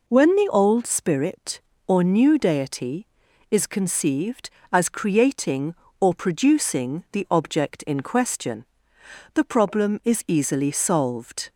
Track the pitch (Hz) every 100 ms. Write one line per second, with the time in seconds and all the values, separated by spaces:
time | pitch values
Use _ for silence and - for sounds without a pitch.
0 | _ 240 311 392 403 208 202 233 233 -
1 | - 139 160 - - - _ _ - 185
2 | 175 202 277 311 190 147 131 - 123 156
3 | - _ _ _ _ 208 - 208 185 -
4 | 151 135 196 254 - _ _ 180 170 -
5 | 214 202 262 - - 135 147 - _ _
6 | 190 170 190 160 269 302 - 143 123 156
7 | - 202 185 175 - 160 143 - - 139
8 | - 247 247 - - 110 - _ _ _
9 | - - - - - 240 202 214 208 208
10 | 233 233 - 160 139 143 143 - - 170
11 | 127 120 - - -